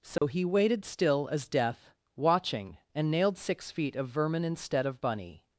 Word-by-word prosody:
So 145 - 0
he 180 +5 -1
waited 200 +4 +3
still 145 -5 +2
as 150 -4 -2
death, 115 0 -1 0.2
watching, 155 - +1 0.2
and 155 +1 0
nailed 185 +5 +3
six 190 -2 -4
feet 145 -6 -3
of 135 0 -3
vermin 155 +5 0
instead 165 -5 -1
of 135 -1 -5
bunny." 105 -9 -5
155 Hz, 170 wpm, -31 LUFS, 130-180 Hz, 0.2 s, waited